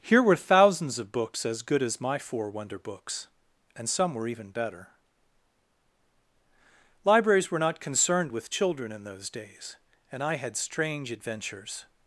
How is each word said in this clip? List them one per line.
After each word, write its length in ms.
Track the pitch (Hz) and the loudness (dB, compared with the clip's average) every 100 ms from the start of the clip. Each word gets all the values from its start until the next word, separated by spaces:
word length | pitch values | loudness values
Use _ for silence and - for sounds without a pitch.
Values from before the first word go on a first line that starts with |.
Here 220 | - 233 | 6 6
were 120 | 233 | 6
thousands 600 | 170 - 185 202 175 156 120 | 4 6 8 8 6 -4 -6
of 140 | 104 | -4
books 340 | 123 113 - | -4 -4 -4
as 160 | 117 113 | -4 -6
good 220 | - 143 | -2 0
as 180 | 123 - | 0 -2
my 160 | 123 139 | -4 -6
four 320 | - 120 107 | -6 -6 -6
wonder 300 | 104 104 98 | -8 -12 -12
books, 480 | 110 98 - - - _ _ _ _ | -12 -12 -10 -12 -12 _ _ _ _
and 120 | - 117 | -10 -6
some 280 | - 180 | 0 0
were 120 | 120 113 | 0 -6
even 220 | 113 98 | -6 -8
better. 400 | 113 113 90 95 _ _ _ _ _ _ _ _ _ _ _ _ _ _ _ _ _ _ _ _ _ | -6 -6 -6 -20 _ _ _ _ _ _ _ _ _ _ _ _ _ _ _ _ _ _ _ _ _
Libraries 460 | 196 220 214 196 180 | 4 6 6 4 2
were 80 | 165 | 0
not 200 | 160 160 | 0 -2
concerned 520 | - 135 - 180 160 | -4 0 2 2 0
with 200 | 113 - | -6 -6
children 440 | - 190 147 113 | -2 0 0 -8
in 120 | 107 | -10
those 260 | 101 95 98 | -12 -12 -12
days, 460 | 120 107 - - - _ _ _ | -12 -14 -16 -18 -18 _ _ _
and 100 | 127 | -6
I 140 | 147 151 | -4 -4
had 200 | 123 104 | -6 -6
strange 560 | - - 156 147 127 | -6 -2 -2 -4 -8
adventures. 760 | 110 - 107 - 98 98 - - _ | -8 -8 -8 -8 -12 -14 -14 -16 _